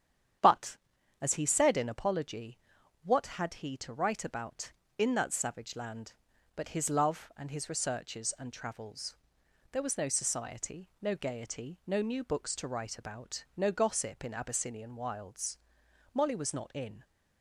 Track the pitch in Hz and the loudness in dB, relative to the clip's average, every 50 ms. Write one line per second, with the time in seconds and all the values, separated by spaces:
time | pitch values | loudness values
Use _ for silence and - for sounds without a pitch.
0 | _ _ _ _ _ _ _ _ - 175 - - - - - _ _ _ _ _ | _ _ _ _ _ _ _ _ 10 10 10 10 0 -14 -14 _ _ _ _ _
1 | _ _ _ _ 151 135 - - 151 143 - - 294 302 214 147 120 120 113 - | _ _ _ _ -2 0 0 2 2 2 6 8 8 8 8 6 0 0 -4 0
2 | - 202 190 170 143 - - 113 117 113 123 _ _ _ _ _ _ _ _ _ | 0 2 2 2 -2 -2 -6 -8 -8 -10 -14 _ _ _ _ _ _ _ _ _
3 | - 175 240 277 - - - - 175 170 - - - 143 135 - - - 117 135 | 2 4 4 4 4 -2 -4 -2 -2 -4 -4 -6 -6 -6 -6 -6 -10 -10 -2 0
4 | 170 208 220 - - 156 - 117 117 113 - - - - - _ _ _ _ - | 0 0 0 -2 -6 -6 -6 -6 -6 -8 -8 -12 -14 -14 -14 _ _ _ _ 0
5 | 208 247 254 214 143 - - - - 120 - - 113 - - 120 120 113 110 113 | 2 2 4 2 2 0 0 0 0 -2 -2 -6 -10 -8 -6 -6 -6 -6 -6 -8
6 | 110 - - _ _ _ _ _ _ _ _ - 147 - - 165 147 - 147 147 | -10 -12 -16 _ _ _ _ _ _ _ _ -8 -6 -4 -2 -2 0 2 4 6
7 | 147 151 165 - - - - - 139 139 143 151 - - 160 - - 139 123 117 | 6 4 4 0 -12 -18 -12 -10 -8 -6 -4 -6 -4 -4 -2 -2 0 0 -2 -2
8 | - - - 117 113 - - - 135 123 - - - 117 110 - 110 107 104 - | -6 -8 -10 -4 -4 -4 -4 -4 -10 -10 -10 -6 -8 -8 -8 -8 -12 -12 -10 -10
9 | - - - _ _ _ _ _ _ _ _ _ _ _ - 262 277 269 - - | -10 -10 -12 _ _ _ _ _ _ _ _ _ _ _ -4 -4 -2 -2 0 0
10 | 196 180 - - 131 - - 123 117 117 - - - - - 170 190 _ _ _ | 0 2 2 2 2 2 0 -2 -4 -6 -6 -8 -8 -8 -8 -12 -12 _ _ _
11 | 202 208 202 190 - 131 123 117 117 - - - 117 135 180 _ _ - 190 208 | 0 0 0 2 0 -2 -2 -4 -6 -8 -8 -8 -8 -8 -10 _ _ 0 2 2
12 | 214 220 247 262 262 - 147 - - - - - - 131 123 117 113 110 - - | 2 2 0 -2 0 0 0 0 0 -4 -6 -4 -4 -2 -2 -2 -2 -4 -8 -10
13 | - 110 104 120 123 - - - - _ _ 180 190 202 185 - 220 220 - - | -8 -10 -10 -10 -10 -8 -10 -10 -10 _ _ 2 2 2 6 4 4 4 4 0
14 | - 104 101 _ - 120 110 113 123 - 120 - - 127 117 107 110 117 123 117 | -2 -4 -6 _ -8 -6 -4 -6 -4 -2 -2 -2 -2 -4 -6 -8 -10 -10 -8 -4
15 | 120 123 107 104 104 90 113 - - - - _ _ _ _ _ _ _ _ _ | -4 -4 -4 -4 -8 -10 -8 -6 -6 -6 -6 _ _ _ _ _ _ _ _ _
16 | _ _ _ 254 294 302 254 180 147 - - 135 107 - - 143 127 110 104 104 | _ _ _ 2 2 2 2 -2 -2 -2 -2 -4 -6 -4 -6 -6 -6 -6 -8 -14
17 | - _ _ _ _ _ _ _ | -18 _ _ _ _ _ _ _